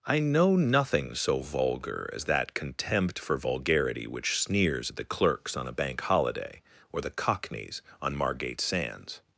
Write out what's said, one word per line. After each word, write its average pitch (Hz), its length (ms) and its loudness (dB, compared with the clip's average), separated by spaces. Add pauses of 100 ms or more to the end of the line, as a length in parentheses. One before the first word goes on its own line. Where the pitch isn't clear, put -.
I 143 140 2
know 151 380 4
nothing 123 580 2
so 67 280 0
vulgar 64 680 -2
as 52 140 -8
that 71 300 0
contempt 90 640 -2
for - 180 0
vulgarity 65 720 0
which - 320 -4
sneers 82 520 2
at - 60 -10
the - 80 -8
clerks - 540 0
on 64 100 -4
a 62 60 -8
Bank 67 260 -4
Holiday 64 640 0 (320)
or 82 80 -2
the - 100 -6
Cockneys - 720 -4 (180)
on 69 140 -2
Margate 67 460 -2
sands. 55 600 -4 (160)